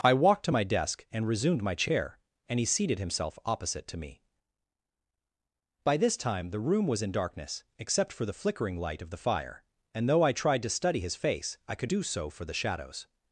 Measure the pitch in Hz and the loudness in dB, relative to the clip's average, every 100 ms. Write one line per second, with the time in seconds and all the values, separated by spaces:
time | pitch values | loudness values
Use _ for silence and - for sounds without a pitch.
0 | 127 131 175 202 - 127 98 101 78 - | 6 8 6 4 2 2 2 0 0 -6
1 | - 113 110 110 143 151 101 87 - 147 | -6 -2 0 2 2 2 0 -2 0 0
2 | 73 - _ _ - 123 117 - 202 95 | 0 -10 _ _ -4 -2 0 0 0 0
3 | 92 - 80 - - 113 90 76 - 85 | -2 -2 -4 -4 -6 -4 -4 -6 -8 -10
4 | 73 67 _ _ _ _ _ _ _ _ | -10 -12 _ _ _ _ _ _ _ _
5 | _ _ _ _ _ _ _ _ - 151 | _ _ _ _ _ _ _ _ 0 2
6 | 220 - 127 95 87 104 117 214 190 107 | 2 2 -2 -2 -2 -2 0 2 2 0
7 | 104 101 90 - 76 - _ _ 113 - | 0 -2 -2 -6 -10 -12 _ _ -2 -2
8 | - - 110 - 208 208 104 90 85 78 | -2 -4 -6 -2 -4 -2 -4 -2 -4 -6
9 | 82 87 123 92 65 - _ _ _ 113 | -10 -4 -2 -2 -4 -14 _ _ _ -2
10 | 120 160 156 120 156 131 110 - 180 143 | 2 4 4 4 2 2 0 -2 0 0
11 | 113 - 156 82 - - - 110 120 202 | -4 -2 -2 -2 -6 -12 -10 -6 -2 -2
12 | 175 95 78 - 82 - 113 85 69 - | -2 -4 -6 -6 -8 -4 -4 -4 -8 -12
13 | - _ _ | -16 _ _